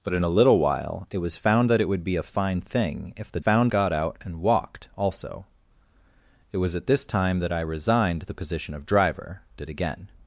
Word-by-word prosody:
But - - -4
in 90 -1 +1
a 85 - +1
little 85 - +6
while - - -2
it 95 - -3
was 85 -2 -1
found 115 +3 +3
that 115 -2 +4
it - - 0
would 95 -3 -2
be 90 +1 -2
a 80 - -2
fine 95 -3 -2
thing - - -4
if - - -12
the - - -4
found 115 +3 +3
got 100 -5 +1
out 80 +1 -2
and 85 -3 -10
walked 115 +5 0
also. 95 -1 -4 1.1
It - - -4
was 90 -1 0
at 90 - -6
this 140 +1 +4
time 95 -6 0
that 85 0 -2
I 85 - -1
resigned 80 +3 +1
the - - -10
position 75 - -6
of 70 -1 -11
driver, - - 0 0.2
it 75 - -10
again. 75 - -6
90 Hz, 215 wpm, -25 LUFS, 85-105 Hz, 1.1 s, little